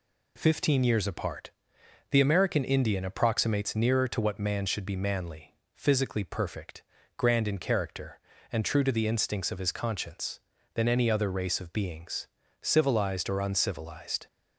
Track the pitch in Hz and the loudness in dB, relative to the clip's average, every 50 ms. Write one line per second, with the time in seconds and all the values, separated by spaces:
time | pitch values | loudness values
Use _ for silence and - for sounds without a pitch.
0 | _ _ _ _ _ _ _ - - 156 156 - - - 147 131 127 120 117 110 | _ _ _ _ _ _ _ 2 2 2 2 4 2 2 2 4 4 4 4 4
1 | 90 101 - - - 87 73 - - - _ _ _ _ _ _ - - - _ | 2 0 -4 -4 -6 -6 -6 -8 -14 -18 _ _ _ _ _ _ -20 -20 -20 _
2 | _ _ - 139 131 139 156 180 196 185 - 147 135 - 139 135 127 110 101 92 | _ _ 4 4 6 6 4 4 2 2 2 0 2 2 2 2 2 2 2 0
3 | 92 95 - - 120 117 110 - - 117 107 104 101 - - 107 113 123 131 131 | -2 -4 0 2 2 2 2 2 0 0 0 0 -2 -2 -2 0 2 2 2 2
4 | 131 123 - - 107 104 101 - 104 104 104 101 98 95 - - 95 98 98 92 | 0 0 -2 0 0 0 0 0 -2 0 0 0 -2 -2 -4 -4 -2 -4 -2 -2
5 | 95 101 101 95 90 82 78 76 - _ _ _ _ _ _ _ - 147 139 127 | 0 0 0 -2 -4 -6 -8 -12 -14 _ _ _ _ _ _ _ 0 2 2 2
6 | 135 - - 110 98 _ - - 101 87 - 80 76 - - - _ _ _ _ | 0 -2 -2 -4 -4 _ -2 -4 -4 -4 -4 -10 -14 -12 -18 -18 _ _ _ _
7 | _ _ _ - - 120 120 117 110 104 101 92 - - 120 101 87 - _ - | _ _ _ 0 2 2 2 2 0 0 -2 -4 -2 0 0 0 0 -4 _ -12
8 | 78 80 - _ _ _ - - - _ - 113 107 - - 143 135 131 117 113 | -12 -12 -14 _ _ _ -20 -20 -12 _ -2 -2 -2 2 2 2 2 4 2 2
9 | 110 107 110 110 - - 104 98 92 - 104 90 95 - - - - 117 107 - | 0 2 0 0 -2 -2 -4 -4 -4 -4 -4 -4 -4 -6 -4 -4 -4 -4 -4 -4
10 | - 78 76 - - - - - _ _ _ _ _ _ _ - 113 120 123 120 | -6 -10 -10 -10 -10 -10 -10 -12 _ _ _ _ _ _ _ 0 2 2 2 2
11 | 123 117 110 104 107 98 92 95 92 90 - - 92 85 _ 110 101 90 80 80 | 2 2 2 2 2 0 0 0 -2 -2 -2 -4 -6 -4 _ -2 -2 -2 -4 -10
12 | 82 - - - - _ _ _ _ _ _ _ - - - 156 143 139 120 110 | -10 -10 -10 -10 -10 _ _ _ _ _ _ _ -6 2 2 2 4 4 2 2
13 | 101 98 95 92 - - 98 98 98 98 98 - - 104 87 82 80 82 80 82 | 2 0 -2 -4 -2 -2 -2 0 0 0 0 0 -2 -2 -4 -6 -8 -10 -12 -14
14 | - - - - - _ _ _ _ _ _ | -10 -8 -8 -8 -8 _ _ _ _ _ _